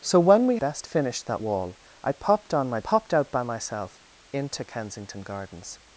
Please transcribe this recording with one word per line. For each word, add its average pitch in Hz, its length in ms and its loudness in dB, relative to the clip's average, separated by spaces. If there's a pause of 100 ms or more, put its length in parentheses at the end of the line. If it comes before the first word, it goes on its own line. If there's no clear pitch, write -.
So, - 180 4
when 202 280 8
we 247 100 2
best 147 320 -4
finished 139 400 -2
that 107 160 -4
wall, 95 400 -2 (240)
I 131 80 0
popped - 420 0
on 135 160 0
my 113 140 -2
popped - 300 0
out 147 200 2
by 123 100 0
myself 110 580 -8 (320)
into 139 300 -6
Kensington 104 580 -10
Gardens. 95 600 -12 (160)